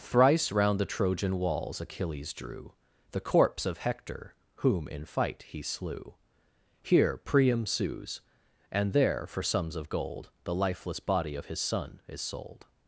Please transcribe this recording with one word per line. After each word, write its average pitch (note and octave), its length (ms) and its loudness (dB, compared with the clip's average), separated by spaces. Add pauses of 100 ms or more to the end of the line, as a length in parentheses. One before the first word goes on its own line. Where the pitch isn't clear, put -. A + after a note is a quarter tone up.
Thrice C3+ 500 4
round G#2 260 4
the G2 80 2
Trojan F#2+ 520 0
walls F2+ 420 -2
Achilles D2 540 -6
drew A1+ 400 -10 (380)
The G2 100 -2
corpse - 440 4
of F2 120 -2
Hector, - 580 -6 (200)
whom F#2 340 2
in D2 160 -8
fight - 400 -4
he - 180 -10
slew. - 540 -8 (640)
Here G#2+ 340 4
Priam A#2+ 520 2
sues; D2 540 -4 (500)
and G2+ 220 0
there, G2 340 2
for - 160 -4
sums E2 320 -2
of D#2 140 -6
gold, D2 420 -4 (140)
The F2 100 -2
lifeless F#2 460 -2
body E2 340 0
of C#2+ 120 -8
his E2 120 -6
son - 480 -4
is - 140 -10
sold. - 460 -10 (200)